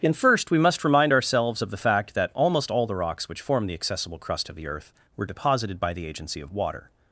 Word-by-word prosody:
And 160 -1 +3
first 255 -4 +5
we 170 - +4
must 170 +2 +4
remind 145 -2 +5
ourselves 120 -3 +2
of - - -3
the 100 - -8
fact 100 +1 +1
that - - -1
almost 155 -6 +1
all 120 -1 +2
the 100 -4 -5
rocks 85 -2 -4
which - - -11
form 130 -7 -1
the 90 - -6
accessible 80 - -4
crust - - -4
of - - -15
the 80 -2 -11
earth 75 +1 -9 0.2
were 100 - -5
deposited 100 -2 -2
by 85 - -1
the 85 -1 -9
agency 80 -1 -8
of - - -15
water. - - -5
115 Hz, 245 wpm, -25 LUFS, 90-145 Hz, 0.2 s, first